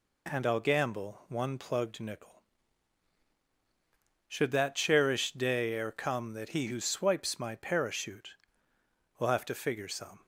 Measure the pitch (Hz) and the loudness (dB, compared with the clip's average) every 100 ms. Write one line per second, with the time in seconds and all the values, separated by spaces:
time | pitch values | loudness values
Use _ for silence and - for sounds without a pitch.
0 | _ _ - 139 120 113 127 147 135 104 | _ _ -6 0 2 4 4 4 2 -2
1 | 101 - - 120 131 135 - 123 117 - | -8 -12 -8 -4 -2 -4 -2 -2 -2 -6
2 | 110 101 - - _ _ _ _ _ _ | -10 -10 -16 -20 _ _ _ _ _ _
3 | _ _ _ _ _ _ _ _ _ _ | _ _ _ _ _ _ _ _ _ _
4 | _ _ _ - 139 135 139 - - 151 | _ _ _ 0 2 2 0 0 4 6
5 | 139 127 - 131 127 123 117 113 113 - | 6 2 -2 0 0 2 0 0 -4 -4
6 | 147 123 117 110 110 160 120 120 - - | -2 -2 -4 -8 -4 -4 -2 -2 -4 2
7 | 190 180 - - 120 110 - 175 120 - | 2 2 -2 -4 -6 -6 -2 0 0 -4
8 | - 98 - - _ _ _ _ _ _ | -8 -12 -18 -20 _ _ _ _ _ _
9 | _ _ 120 123 - 123 147 110 95 - | _ _ 2 2 0 -4 -4 -4 -8 -10
10 | 95 98 | -10 -18